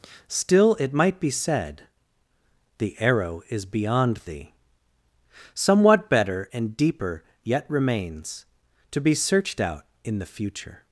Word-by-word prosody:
Still 205 +4 +5
it 135 -5 -3
might 185 +5 +2
be 160 -5 -1
said," 75 - -3 0.9
the - - -5
arrow 105 -9 +1
is 110 -5 -6
beyond 110 +3 0
thee. 75 -5 -14 1.0
Somewhat 210 +2 +6
better 95 -1 +1
and 115 -2 -6
deeper 95 - -2 0.2
yet 125 +6 -2
remains 105 - -3 0.5
to 145 - -3
be 155 0 +4
searched 195 +2 +1
out 85 -9 -4 0.2
in 105 -3 -5
the 90 - -8
future. 100 +4 -10
115 Hz, 125 wpm, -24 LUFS, 95-150 Hz, 1.0 s, Somewhat